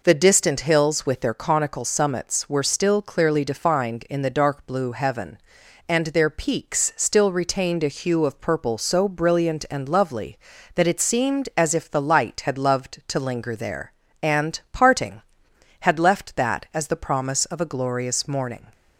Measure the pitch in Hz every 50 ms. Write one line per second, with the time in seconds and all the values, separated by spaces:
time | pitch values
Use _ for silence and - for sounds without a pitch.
0 | _ 180 165 143 180 190 190 - - 175 143 127 - 156 160 147 147 151 156 -
1 | - 143 127 - - 120 110 - - - 156 156 151 143 - 143 120 - - -
2 | 151 143 131 110 - _ - - - - 143 139 135 - - - 190 202 208 208
3 | 208 - - - 165 156 151 151 143 139 139 - - 170 156 139 123 117 117 117
4 | - _ 139 139 139 135 123 147 143 147 135 - - - 131 131 131 123 117 113
5 | 135 135 123 117 95 80 - - _ _ _ - - - - - _ - 170 165
6 | 165 160 143 170 156 156 - - - - 240 147 - _ - - - - - -
7 | - - - 214 208 196 175 180 175 - - 196 185 175 175 170 151 143 - -
8 | - 175 170 165 156 139 - _ - - 160 156 - 120 113 107 - - - 175
9 | 196 202 185 170 170 170 175 175 170 165 156 147 - - 147 139 135 135 165 196
10 | 202 - 127 110 95 69 - _ _ - - - - - - - 170 170 170 -
11 | - - - 233 254 277 277 277 262 - _ - 165 156 170 160 - - - 151
12 | 139 147 165 151 123 - - - - 143 135 139 135 139 135 131 127 - - -
13 | _ - - 151 135 131 123 120 110 120 113 107 117 101 85 69 - - _ _
14 | _ _ _ _ - 156 151 147 147 160 - - _ _ - - 254 254 254 -
15 | 123 101 95 110 _ _ _ _ _ _ _ _ _ _ _ _ - 185 160 151
16 | 170 175 202 - - - - - 127 113 107 - - _ - 160 147 - 165 -
17 | - - 147 131 131 131 135 - - - 180 156 170 156 - 127 127 127 123 123
18 | 127 123 123 - - - 143 139 131 123 113 107 - - _ _ _ _ _